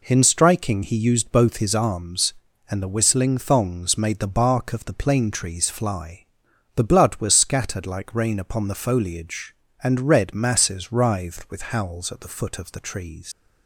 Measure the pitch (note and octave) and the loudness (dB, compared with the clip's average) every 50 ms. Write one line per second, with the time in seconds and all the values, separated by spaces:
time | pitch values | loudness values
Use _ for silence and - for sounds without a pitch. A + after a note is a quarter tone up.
0 | _ - B2+ C3 C3 - - - D#3+ F3 F3+ - - - A2 G2 G2 - A#2 A2 | _ 4 4 4 4 4 4 6 6 6 6 4 0 -2 -2 -2 -2 -2 -2 0
1 | A2 A#2+ A#2+ A#2 - - - A#2+ A#2+ A2+ - - A2 G2 A2 G#2+ A2+ A2+ F#2+ E2+ | 2 2 2 2 -2 2 4 4 4 4 2 -2 -2 0 0 0 0 0 -2 -4
2 | F2 E2+ F2 F#2 - - - - _ _ _ _ _ - G#2+ G2+ F#2+ F#2+ F#2+ A2 | -8 -10 -4 -4 -4 -4 -4 -8 _ _ _ _ _ -6 -6 -4 -4 -4 -2 2
3 | A2 - - C3 B2+ C3 C3 B2 - - D3 B2+ G#2 F2+ F2 F2 F2 F2+ - - | 2 2 2 2 2 2 0 0 2 4 4 4 4 0 -4 -6 -4 -2 -2 0
4 | G#2+ G#2+ G#2+ - A2 G2 F#2 A#2 A#2+ B2 B2+ A#2 - - - A2+ - - - - | 0 -2 -2 -2 -4 -2 0 2 2 4 2 0 -2 -4 -8 -8 -8 -10 -8 -2
5 | - C#3+ C#3 C3+ A#2 G#2+ G2+ - - F2 E2+ F2 F2 - - - A2+ G#2 G2 F2 | 0 0 2 2 0 -2 -4 -6 -8 -8 -4 -4 -4 -4 -2 -4 -6 -4 -4 -6
6 | D#2+ E2 F2 - _ _ _ _ _ _ _ _ _ _ _ - A2+ G#2+ F3 F#3+ | -10 -12 -16 -20 _ _ _ _ _ _ _ _ _ _ _ -2 2 4 6 6
7 | E3 A2 - - G#2+ G2+ - - - - - C3+ - - - G2 F2 F#2+ F2+ F#2+ | 6 4 2 -2 0 2 4 4 4 2 0 -2 -2 -2 -6 -8 -6 -6 -8 -8
8 | G2 - - A#2 A2+ A2+ G#2+ G2 F#2 _ - A2+ G#2 G2 F#2+ - - B2 B2+ B2 | -8 -6 -2 -2 0 0 -2 -4 -6 _ -4 -4 -2 -4 -4 -4 -2 0 2 2
9 | G#2 F2+ E2+ E2 E2 E2 - - - - _ _ _ _ _ _ - B2+ C3 B2+ | 0 -2 -4 -8 -10 -10 -12 -12 -12 -14 _ _ _ _ _ _ 0 0 0 2
10 | B2+ C#3+ D#3+ A#2+ G2 F2+ - G2+ A#2 B2 A#2+ - - - G2 F#2 F2 - A2+ A#2+ | 4 4 6 4 4 2 -2 -2 -2 0 2 2 0 0 -2 -8 -10 -4 2 2
11 | B2 A#2+ G#2 F#2 F2+ F2 - - - _ - - - - - A2+ G2+ F2+ F2 F2 | 2 4 2 0 -4 -8 -10 -12 -14 _ -12 -12 -8 -6 -4 -4 -4 -6 -8 -10
12 | F2 - - - - - - - A#2 G2 - - F2 - - - - - - G#2 | -10 -10 -10 -10 -14 -16 -8 -6 -6 -6 -6 -10 -12 -12 -14 -14 -12 -10 -10 -10
13 | F2+ E2 D#2+ E2+ - - - _ _ _ _ _ _ | -10 -10 -14 -14 -16 -16 -18 _ _ _ _ _ _